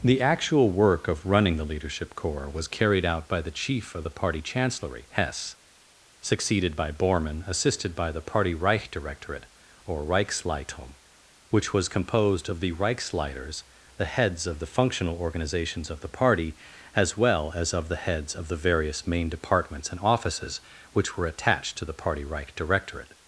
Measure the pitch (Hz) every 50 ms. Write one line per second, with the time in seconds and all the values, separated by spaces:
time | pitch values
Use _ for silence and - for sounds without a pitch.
0 | - 120 127 131 123 139 165 165 - - 160 147 127 104 87 95 107 101 90 80
1 | - - 82 78 - 90 101 104 104 92 82 78 78 76 78 73 80 78 - -
2 | - - - - - 85 76 71 69 71 73 80 78 - - - 110 104 101 92
3 | 87 87 82 82 80 - 95 87 80 - 76 - - - 139 120 104 - - 87
4 | 78 80 - - - 90 78 80 78 - - 127 131 127 - - - 71 64 58
5 | - - - - 92 65 - - - - - _ _ - _ _ _ _ _ _
6 | _ _ _ _ - - - - - - 110 98 90 87 78 78 78 76 73 -
7 | 90 92 92 87 78 78 76 80 85 95 92 - - 147 - - - 92 80 -
8 | 87 82 76 80 - - - 110 98 90 85 78 87 98 110 104 - - - 85
9 | 71 73 76 - - - 71 - - - _ - - - - - - - 85 76
10 | 73 80 87 98 104 - - - - 87 78 71 65 - - - 60 65 - -
11 | _ _ _ _ _ _ _ _ _ _ - 107 - - - 101 87 - - 101
12 | 90 - - 113 107 101 98 90 - - 98 82 95 90 82 80 98 110 120 -
13 | - - - 85 73 71 67 65 67 73 76 - - - - - - - - -
14 | 87 80 - - 120 101 87 82 82 90 80 76 82 - - - 127 127 - -
15 | 92 82 82 85 87 82 - 82 80 76 - 87 82 - - 85 78 - 82 78
16 | - - - - 127 127 110 85 82 80 76 - - - - - - - - 107
17 | 98 87 - 104 117 123 104 80 76 78 80 85 85 - - 87 80 80 87 -
18 | - - 85 80 71 73 - - 85 78 87 73 73 90 85 80 76 76 73 -
19 | - 87 85 85 82 80 76 76 - - 98 90 85 - 78 71 - - - 87
20 | 95 107 117 110 - - - - - - - - - - - - - - - 104
21 | 95 - - - 90 82 78 - - - 95 - - - - - - 80 76 -
22 | - 90 78 76 71 71 78 73 73 - - - 82 78 95 95 - - - -
23 | - - - _ _